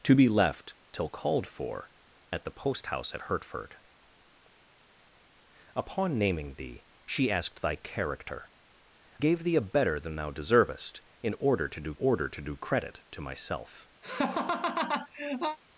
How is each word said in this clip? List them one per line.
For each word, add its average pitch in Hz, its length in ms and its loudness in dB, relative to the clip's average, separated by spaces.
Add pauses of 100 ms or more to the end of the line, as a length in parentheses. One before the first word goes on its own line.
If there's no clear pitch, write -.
'To 139 120 8
be 135 120 10
left 104 460 2 (180)
till 80 180 -4
called 147 360 0
for, - 460 -8 (400)
at 85 120 -6
the - 80 -6
post - 360 -4
house - 260 -4
at - 80 -8
Hertford.' - 540 -6 (2000)
Upon 165 420 0
naming 82 380 0
thee, 62 280 -12 (220)
she 127 260 0
asked 90 300 -2
thy 80 160 0
character. - 720 -6 (680)
gave 165 280 2
thee 170 120 2
a 151 40 6
better 95 400 2
than 78 160 -6
thou 76 140 -4
deservest, 78 680 4 (220)
in 107 160 0
order 117 300 2
to - 120 -8
do 76 180 -4
order 98 320 2
to - 120 -8
do 73 140 -6
credit - 460 -4 (100)
to - 100 -10
myself. - 680 -6 (1900)